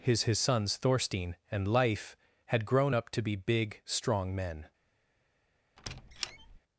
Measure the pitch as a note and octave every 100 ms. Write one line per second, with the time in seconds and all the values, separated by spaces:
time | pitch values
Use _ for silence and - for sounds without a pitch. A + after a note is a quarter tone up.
0 | - A2+ - G#2+ - A#2+ G2+ - C3 B2+
1 | - G2+ F2 F2 _ G#2 G2 A#2+ B2+ G#2
2 | - - _ _ - A#2+ G#2 C3 C#3 A#2+
3 | - - G#2+ G#2 F#2 A2+ G#2+ - - -
4 | - G#2 F#2 F#2+ F2+ D#2 D#2+ _ _ _
5 | _ _ _ _ _ _ _ - - -
6 | - - - - - - _